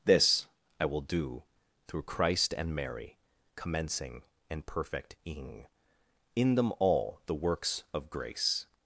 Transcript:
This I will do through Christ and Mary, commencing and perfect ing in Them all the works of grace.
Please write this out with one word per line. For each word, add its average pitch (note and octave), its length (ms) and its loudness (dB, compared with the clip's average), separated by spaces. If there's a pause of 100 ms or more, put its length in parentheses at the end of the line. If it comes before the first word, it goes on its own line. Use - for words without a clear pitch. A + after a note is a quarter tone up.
This - 440 6 (320)
I E2+ 60 2
will D2 160 -2
do C#2 420 -4 (440)
through D2+ 160 -6
Christ - 540 0
and E2 160 -4
Mary, B1+ 460 -8 (360)
commencing D#2+ 680 -4 (260)
and D#2 160 -6
perfect - 500 -6 (100)
ing B1+ 420 -10 (680)
in B2+ 200 4
Them A#2+ 240 2
all D2 480 2
the E2+ 80 -2
works E2 480 -2 (100)
of D2+ 160 -6
grace. - 560 -4 (200)